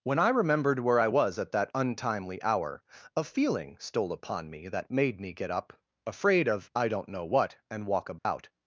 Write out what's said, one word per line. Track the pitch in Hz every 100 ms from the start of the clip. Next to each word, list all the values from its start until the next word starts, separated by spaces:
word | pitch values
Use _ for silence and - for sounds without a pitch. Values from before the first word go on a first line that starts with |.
When | 123 143
I | 202
remembered | 254 165 151 147 127
where | 120 120
I | 113
was | 127 110 92
at | 95
that | 104 -
untimely | 131 131 117 123 107 92 92
hour, | 110 107 78 67 _ - - -
a |
feeling | 160 - 285 120 69 -
stole | - 120 95
upon | 82 - 98 80
me | 78 90
that | 98 -
made | 127 139 95
me | 95
get | 87 87
up, | 90 - - _ _ -
afraid | - 202 185 131
of | 104 -
I | 123 117
don't | 104 -
know | 98
what, | 85 131 104 - _
and | 107
walk | 101 98 -
about. | 85 107 73 - _